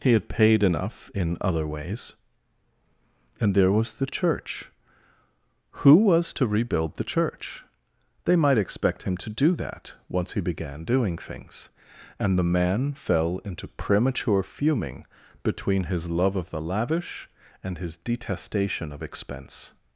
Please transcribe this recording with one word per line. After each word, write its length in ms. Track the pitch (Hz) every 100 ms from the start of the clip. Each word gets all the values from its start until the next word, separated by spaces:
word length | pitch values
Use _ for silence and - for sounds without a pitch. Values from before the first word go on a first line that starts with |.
He 120 | 131
had 160 | 113 -
paid 340 | - 110 110
enough 480 | 95 80 101 - -
in 240 | 101 85 87
other 260 | 95 82 78
ways. 480 | 76 78 101 - - _ _ _ _ _ _ _ _ _ _ _ _
And 140 | 107
there 180 | 98 92
was 220 | 104 113
the 140 | - 135
church. 640 | - 175 - - - - _ _ _ _ _ _ _ _ _ _ -
Who 140 | 143
was 380 | 165 220 170 175
to 140 | - 113
rebuild 480 | 104 120 82 80
the 80 | -
church? 600 | - 165 165 - - - - _ _ _ _ _
They 100 | -
might 220 | 180 147 127
expect 460 | 95 - 95 -
him 120 | - 92
to 120 | -
do 260 | 107 147 151
that 360 | 80 - - - _
once 240 | 92 87
he 80 | 101
began 440 | 87 82 76 71
doing 340 | 82 131 107 82
things; 500 | - - - - - _ _ - - -
and 200 | 104 92
the 140 | 87
man 440 | 90 90 101 139
fell 460 | 139 - 82 82 90
into 220 | 101 87 -
premature 760 | - - 104 127 127 - 98
fuming 640 | - - 147 135 73 67 - - - -
between 400 | - - - 98
his 260 | 82 90 85
love 260 | 85 95
of 140 | 98 85
the 120 | 78
lavish 680 | 80 98 120 165 175 - - _ - _
and 140 | 95 82
his 180 | 87
detestation 960 | - - 117 - 92 - 104 98 - 76
of 120 | 73
expense. 680 | 78 - - 67 67 - - _ _